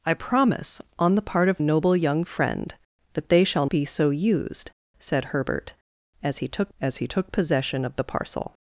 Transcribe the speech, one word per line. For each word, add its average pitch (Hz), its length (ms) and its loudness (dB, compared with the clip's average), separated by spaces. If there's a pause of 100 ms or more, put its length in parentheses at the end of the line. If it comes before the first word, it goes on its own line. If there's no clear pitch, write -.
"I 165 100 2
promise, - 640 0 (160)
on 175 160 4
the 208 80 4
part 180 260 2
of 190 140 0
noble 156 360 4
young 160 280 0
friend, - 500 -2 (400)
that - 160 -6
they 175 140 6
shall 147 240 0
be 147 160 0
so 147 260 0
used," 175 600 -2 (280)
said 135 280 -2
Herbert, - 480 -4 (480)
as 143 160 -4
he 127 100 -6
took - 320 -4
as 131 160 -2
he 123 100 -4
took - 260 -4
possession 143 540 0
of 127 120 -6
the 131 80 -2
parcel. - 520 -6 (200)